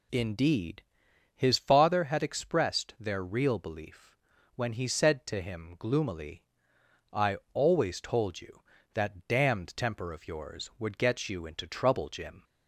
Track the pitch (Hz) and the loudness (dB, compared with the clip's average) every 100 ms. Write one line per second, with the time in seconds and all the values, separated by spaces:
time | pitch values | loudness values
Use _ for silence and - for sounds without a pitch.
0 | _ 123 113 107 143 135 82 - _ _ | _ -2 -2 2 2 2 -2 -10 _ _
1 | _ _ _ _ 131 120 - 139 160 180 | _ _ _ _ 2 2 6 6 8 4
2 | 147 151 151 - - 165 127 - - - | 0 -2 -2 -6 -2 0 0 -2 -6 -8
3 | 107 98 90 110 139 107 82 80 80 - | -4 -4 -2 0 2 0 -4 -12 -14 -20
4 | - _ _ _ _ - 120 113 127 - | -20 _ _ _ _ -6 -6 -4 -4 4
5 | 156 143 - 104 90 87 85 87 110 143 | 4 4 -4 -6 -6 -10 -14 -10 0 0
6 | 147 80 76 - _ _ _ _ _ _ | 0 -4 -10 -14 _ _ _ _ _ _
7 | _ 104 104 98 _ 120 147 180 98 - | _ 0 0 0 _ 2 4 6 2 -2
8 | - 120 104 - - - _ - _ - | 0 0 0 -4 -16 -20 _ -20 _ -2
9 | 104 95 - 120 139 107 87 - 117 107 | -2 -4 -2 2 2 0 -4 -4 -4 -2
10 | 87 80 - 80 73 80 - _ 107 98 | -8 -8 -10 -10 -10 -12 -16 _ -6 0
11 | 123 123 - 92 80 80 85 - 123 131 | 0 0 -6 -6 -8 -10 -12 0 2 2
12 | 73 - 78 - _ _ | -4 -10 -12 -14 _ _